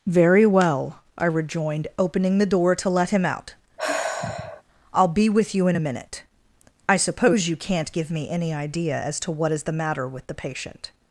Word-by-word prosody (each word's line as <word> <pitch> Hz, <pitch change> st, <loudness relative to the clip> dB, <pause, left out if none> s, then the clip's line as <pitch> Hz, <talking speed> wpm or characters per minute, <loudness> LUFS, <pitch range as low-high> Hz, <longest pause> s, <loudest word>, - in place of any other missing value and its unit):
"Very 180 Hz, +4 st, +7 dB
well," 170 Hz, -7 st, +2 dB
I 170 Hz, -, -2 dB
rejoined, 155 Hz, -2 st, -2 dB
opening 190 Hz, +1 st, +1 dB
the 205 Hz, -1 st, +3 dB
door 180 Hz, -2 st, +3 dB
to 195 Hz, -, -2 dB
let 180 Hz, -1 st, +1 dB
him 200 Hz, -3 st, +2 dB
out, 170 Hz, -, -4 dB, 1.4 s
"I'll 185 Hz, 0 st, +5 dB
be 210 Hz, +6 st, +3 dB
with 210 Hz, -1 st, +1 dB
you 185 Hz, -1 st, +2 dB
in 175 Hz, -2 st, +2 dB
a 170 Hz, -2 st, -1 dB
minute. 135 Hz, -5 st, -7 dB, 0.6 s
I 195 Hz, -, +6 dB
suppose 185 Hz, +2 st, +3 dB
you 165 Hz, -, -2 dB
can't 170 Hz, -3 st, -3 dB
give 165 Hz, -3 st, -4 dB
me 155 Hz, -4 st, -5 dB
any 165 Hz, -1 st, -3 dB
idea 150 Hz, +1 st, -4 dB
as 145 Hz, 0 st, -4 dB
to 175 Hz, -, -4 dB
what 160 Hz, 0 st, -1 dB
is 155 Hz, -2 st, -2 dB
the 165 Hz, -, -4 dB
matter 155 Hz, -5 st, -3 dB
with 130 Hz, 0 st, -13 dB
the -, -, -10 dB
patient?" -, -, -10 dB
170 Hz, 190 wpm, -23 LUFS, 155-185 Hz, 1.4 s, Very